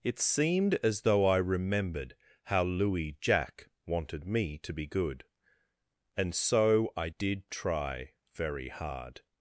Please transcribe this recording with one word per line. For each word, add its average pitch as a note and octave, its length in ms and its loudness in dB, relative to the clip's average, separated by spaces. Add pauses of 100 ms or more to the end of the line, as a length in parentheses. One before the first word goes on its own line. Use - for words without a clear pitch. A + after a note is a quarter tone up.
It B2 160 -4
seemed F3+ 560 2
as A2 280 0
though G2+ 240 6
I F#2+ 120 6
remembered F#2 760 -2 (280)
how F#2 200 2
Louis F2+ 560 0
Jack - 480 0 (180)
wanted E2 400 -4
me F#2+ 340 -2
to - 120 -10
be D#2 140 -6
good, D2 400 -4 (880)
and F#2 180 -2
so A2 640 4
I E2 140 -2
did G2 420 -4
try C#2 640 -4 (200)
very C#2+ 360 -4
hard. B1+ 520 -10 (200)